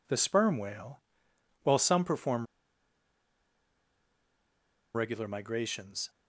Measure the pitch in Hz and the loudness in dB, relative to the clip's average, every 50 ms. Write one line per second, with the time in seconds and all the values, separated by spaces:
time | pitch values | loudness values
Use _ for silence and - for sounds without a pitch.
0 | _ _ 135 120 - - - 196 220 220 165 113 101 101 104 101 98 120 143 _ | _ _ -2 0 0 2 4 4 4 4 2 0 -4 -8 -10 -12 -14 -16 -16 _
1 | _ _ _ _ _ _ _ _ _ _ _ _ _ 139 139 127 - - 180 180 | _ _ _ _ _ _ _ _ _ _ _ _ _ 4 4 6 6 4 4 4
2 | 180 - 156 - - 139 123 117 117 - _ _ _ _ _ _ _ _ _ _ | 4 0 -2 -4 -2 -2 -2 -2 -4 -8 _ _ _ _ _ _ _ _ _ _
3 | _ _ _ _ _ _ _ _ _ _ _ _ _ _ _ _ _ _ _ _ | _ _ _ _ _ _ _ _ _ _ _ _ _ _ _ _ _ _ _ _
4 | _ _ _ _ _ _ _ _ _ _ _ _ _ _ _ _ _ _ - 113 | _ _ _ _ _ _ _ _ _ _ _ _ _ _ _ _ _ _ -2 -2
5 | 113 110 117 107 110 101 101 101 101 107 113 117 117 110 - - 95 98 98 - | -2 -2 -2 -6 -4 -6 -6 -8 -6 -4 -4 -4 -2 -4 -6 -8 -12 -12 -10 -10
6 | - - _ _ _ | -10 -10 _ _ _